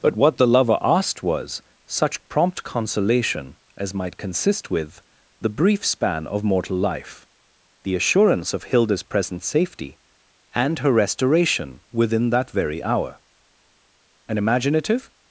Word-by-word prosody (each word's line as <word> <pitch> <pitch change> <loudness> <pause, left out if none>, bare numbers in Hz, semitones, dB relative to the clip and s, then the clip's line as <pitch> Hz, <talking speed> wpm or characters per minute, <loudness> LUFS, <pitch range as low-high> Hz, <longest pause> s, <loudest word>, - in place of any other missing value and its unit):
But - - +2
what 150 +3 +4
the 125 - +5
lover 120 -1 +5
asked - - +2
was - - -3 0.2
such - - -2
prompt 180 0 0
consolation 110 - -1 0.2
as 100 -1 -5
might 95 -2 -6
consist 150 - -1
with 75 -2 -4 0.4
the 110 - -1
brief 195 - +2
span 80 -3 0
of 105 0 -4
mortal 95 -2 0
life; 90 - -4 0.6
the 95 - -3
assurance 90 - +4
of - - -5
Hilda's 110 -7 +2
present 95 -3 -3
safety, 150 - -2 0.6
and 140 +7 +1
her 145 - +3
restoration 115 - +2
within 115 0 +1
that 125 +1 +1
very 75 +2 -2
hour. - - -2 1.1
An 110 -1 -2
imaginative 140 - +1
115 Hz, 135 wpm, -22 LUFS, 95-135 Hz, 1.1 s, the